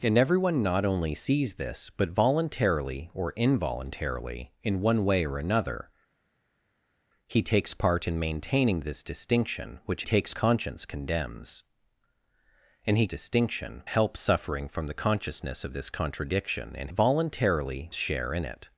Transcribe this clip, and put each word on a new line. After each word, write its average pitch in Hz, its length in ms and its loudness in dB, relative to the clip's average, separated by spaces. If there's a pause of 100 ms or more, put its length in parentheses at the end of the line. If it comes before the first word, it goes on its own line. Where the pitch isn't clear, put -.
And 113 140 6
everyone 165 460 4
not 95 200 4
only 90 300 2
sees 135 420 2
this, - 400 -4
but 95 140 0
voluntarily 92 1040 0
or 87 220 -4
involuntarily, 65 1160 -2 (120)
in 98 180 0
one 110 240 4
way 95 200 4
or 69 120 -2
another, 78 520 -2 (1400)
he 113 140 2
takes - 320 2
part 87 340 0
in 82 120 -2
maintaining 82 600 0
this 73 220 -4
distinction - 840 -2
which - 180 -4
takes - 320 2
conscience 110 540 0
condemns. 69 760 -4 (1200)
And 107 100 4
he 113 100 4
distinction - 800 -2
help 110 300 0
suffering 73 500 0
from 78 200 -6
the 73 60 -6
consciousness - 720 0
of 65 100 -6
this 69 160 -2
contradiction 73 880 -4
and 67 140 -8
voluntarily 92 1040 0
share 64 380 -4
in 82 140 -2
it. - 200 -14 (100)